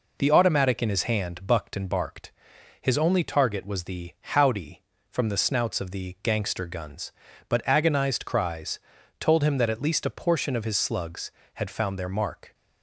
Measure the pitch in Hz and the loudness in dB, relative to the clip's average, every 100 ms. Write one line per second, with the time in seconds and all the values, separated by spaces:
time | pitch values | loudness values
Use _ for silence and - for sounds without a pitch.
0 | _ _ 139 156 180 151 131 120 110 98 | _ _ 4 6 6 4 2 2 0 0
1 | - 113 90 87 95 117 - 98 95 95 | 0 -2 -2 -6 0 0 2 -6 -2 -2
2 | 78 - - _ - - - _ - 127 | -2 -8 -20 _ -20 -20 -20 _ -2 2
3 | 165 185 - 143 127 98 98 98 85 90 | 2 2 2 2 2 0 -4 -6 -4 -8
4 | 87 _ - 147 139 107 76 82 _ _ | -8 _ 0 4 4 2 -6 -16 _ _
5 | _ - 113 101 - 127 117 - 95 98 | _ -2 0 0 0 0 -2 -4 -6 -4
6 | 92 - - 107 101 - 85 85 76 71 | -6 -4 0 0 -2 -4 -6 -6 -8 -12
7 | - _ - - _ 117 - 143 156 147 | -14 _ -20 -20 _ -2 2 2 2 0
8 | 139 - - 117 90 82 80 - _ - | -2 -4 -2 -2 0 -4 -8 -12 _ -20
9 | _ _ - 160 147 139 113 113 143 160 | _ _ 2 4 4 2 0 0 -2 -2
10 | - - - 165 - 123 110 104 - 107 | -4 -2 0 0 0 -2 -2 -2 -2 -2
11 | 85 85 - _ _ - 95 - 101 95 | -4 -8 -12 _ _ -6 -6 -2 -2 -2
12 | 92 98 98 - - _ _ _ | -2 -2 -2 -4 -20 _ _ _